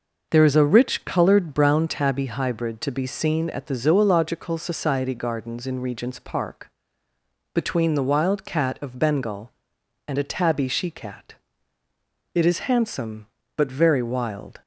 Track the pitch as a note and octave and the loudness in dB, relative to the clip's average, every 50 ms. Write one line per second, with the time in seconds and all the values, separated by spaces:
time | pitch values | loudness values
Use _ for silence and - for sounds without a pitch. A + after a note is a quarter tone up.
0 | _ _ _ _ _ _ - D#3 D#3 D3+ C#3+ D#3 D3 D3 E3 A#3 C4+ - - - | _ _ _ _ _ _ 4 6 6 6 6 4 4 8 6 6 6 4 -2 -8
1 | _ - - F#3 E3+ F#3 G3+ G3+ F3+ D#3+ C#3 - D3 C#3+ D3 D#3 E3 D#3 - - | _ -2 2 4 4 6 6 4 2 0 0 2 2 4 4 2 0 -2 -2 0
2 | C#3+ C#3 C3 C3+ C#3 B2 G#2+ C3 C3+ B2+ A#2+ G#2 A#2+ A#2 A2+ A2 - D#3 B2 C3+ | 0 0 0 0 -4 -4 -4 -2 -2 -2 -2 -2 -4 -6 -6 -4 -6 -4 -4 -4
3 | C3 B2+ - - - D#3 D#3 D#3+ E3 E3 - - - - C3+ A#2+ A2+ D3+ E3+ G3+ | -4 -4 -4 -2 0 0 0 0 -2 -2 -6 -8 -6 -4 -6 0 2 4 4 4
4 | G#3+ G3+ F#3 E3+ D#3 - E3+ _ - - E3 D#3+ - - E3 - - D#3+ C#3 C3 | 4 4 4 2 2 0 -4 _ -4 -6 -6 -6 -4 -6 -6 -2 -2 0 0 0
5 | C3 B2+ B2+ A#2 - A#2+ A#2 A2+ A2+ A#2+ A#2 A#2+ A#2 C3+ C3 B2+ B2+ B2+ B2 - | -2 -2 -4 -4 -4 -4 -4 -4 -6 -8 -10 -8 -6 -6 -6 -4 -4 -4 -4 -4
6 | A#2+ B2 B2+ - _ - - C#3+ A2+ - - _ - _ _ _ _ _ _ _ | -6 -8 -8 -10 _ -6 -4 -4 -4 -4 -8 _ -20 _ _ _ _ _ _ _
7 | _ _ _ _ _ _ _ _ _ _ _ E3+ - - - F3 E3 E3 D3+ D3 | _ _ _ _ _ _ _ _ _ _ _ -4 -4 0 0 0 2 2 2 0
8 | C3 C3 C#3+ D3 D#3+ F#3 G3+ G3+ _ - - E3 C3+ B2+ C3 - - C3 B2 B2+ | 0 2 2 2 2 0 -2 -4 _ -6 -2 -2 -2 -2 -4 -6 -10 -12 -2 0
9 | D#3 D#3 D3+ C#3 B2 A2+ G#2 G2 A2+ - _ _ _ _ _ _ _ _ _ _ | 0 2 2 0 -2 -4 -8 -8 -12 -16 _ _ _ _ _ _ _ _ _ _
10 | _ - C3+ C#3 C#3 - - - F#3 E3 D3+ C3+ C3+ C3 - - - F3 _ - | _ -6 -4 -4 -4 -4 -2 0 0 2 2 0 -2 -2 -2 -4 -6 -6 _ -10
11 | - G#2 F#2+ - _ - - _ _ _ _ _ _ _ _ _ _ _ _ _ | -14 -12 -14 -14 _ -20 -20 _ _ _ _ _ _ _ _ _ _ _ _ _
12 | _ _ _ _ _ _ _ F3 D#3+ E3+ F3 - - - B3+ A#3+ A3+ - - - | _ _ _ _ _ _ _ 2 2 2 0 0 -2 0 0 0 0 -2 -4 -8
13 | A#2+ A2 G#2+ G#2+ G#2 _ _ _ _ _ _ - D3 C3 B2+ C3+ E3 E3 D3+ C3 | -8 -8 -10 -12 -16 _ _ _ _ _ _ -2 -2 -2 2 2 4 4 4 2
14 | A#2+ A#2 B2 B2+ A#2+ A2+ G#2 G2+ G#2+ - - - _ | 0 -2 -2 -2 -2 -4 -6 -8 -12 -14 -18 -20 _